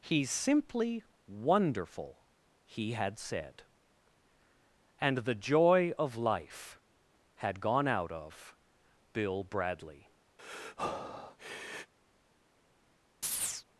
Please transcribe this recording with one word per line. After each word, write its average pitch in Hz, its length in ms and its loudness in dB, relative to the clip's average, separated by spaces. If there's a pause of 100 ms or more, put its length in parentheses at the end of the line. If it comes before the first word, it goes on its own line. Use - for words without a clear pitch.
"He's 143 300 2
simply 233 720 2 (240)
wonderful," 104 1000 0 (360)
he 110 280 -4
had 107 260 -2
said. 76 460 -8 (1300)
And 135 220 2
the 117 160 0
joy 170 640 4
of 135 200 -2
life 107 640 -2 (540)
had 98 260 -2
gone 123 260 4
out 92 240 0
of - 460 -12 (560)
Bill 98 300 0
Bradley. 90 680 -4 (3750)